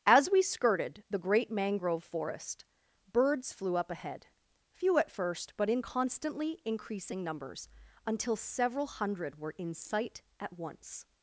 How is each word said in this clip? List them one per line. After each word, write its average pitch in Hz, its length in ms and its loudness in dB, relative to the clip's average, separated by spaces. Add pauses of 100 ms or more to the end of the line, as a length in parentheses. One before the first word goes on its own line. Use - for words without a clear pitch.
As 262 260 8
we 381 100 8
skirted 180 680 0
the 202 100 -2
great 202 320 2
mangrove 196 520 0
forest, - 640 -6 (480)
birds 262 400 2
flew 185 220 -2
up 175 160 0
ahead, 160 360 -8 (440)
few 359 260 2
at - 140 2
first 175 440 -4
but 208 140 0
in 247 140 2
constantly 294 840 -4
increasing 208 580 -6
numbers, 156 440 -8 (400)
until 220 300 -2
several 254 500 -2
hundred 175 520 -4
were 151 180 -6
in 170 180 -6
sight - 480 -6 (160)
at 185 180 -10
once. - 480 -12 (180)